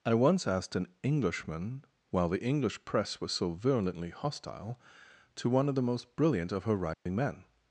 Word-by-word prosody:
I 115 - +4
once 145 +11 +5
asked 95 -1 -1
an 90 - 0 0.2
Englishman 125 - -1 0.2
while 90 -2 +2
the 95 +6 -1
English 135 +2 0
press - - -1
was - - -3
so 90 - +1
virulently 90 -4 0
hostile 125 - -7 0.6
to - - -2
one 130 +3 +4
of 140 - 0
the 130 -2 +2
most 120 0 -3
brilliant 145 - +3
of 95 -2 -2
her 110 -2 +3
rising 90 0 -4
men. - - -1
115 Hz, 180 wpm, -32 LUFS, 90-135 Hz, 0.6 s, once